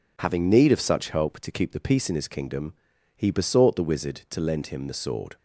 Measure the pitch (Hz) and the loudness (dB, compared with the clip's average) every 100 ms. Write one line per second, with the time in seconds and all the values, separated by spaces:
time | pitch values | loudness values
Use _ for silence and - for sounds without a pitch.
0 | _ - 85 87 90 110 147 117 - 80 | _ -8 -4 0 6 6 6 4 2 -2
1 | - 80 78 - - - 92 - - 135 | 0 -2 -2 -6 -12 -4 -4 -4 -2 -2
2 | - 82 69 - 67 67 76 - _ _ | 0 -6 -6 -10 -8 -6 -8 -12 _ _
3 | _ _ 101 92 92 127 127 - 80 78 | _ _ -2 0 2 6 6 4 -2 -2
4 | 71 67 _ - 80 78 71 67 67 64 | -4 -10 _ -6 -2 -4 -6 -8 -8 -8
5 | 69 57 50 - | -8 -8 -8 -14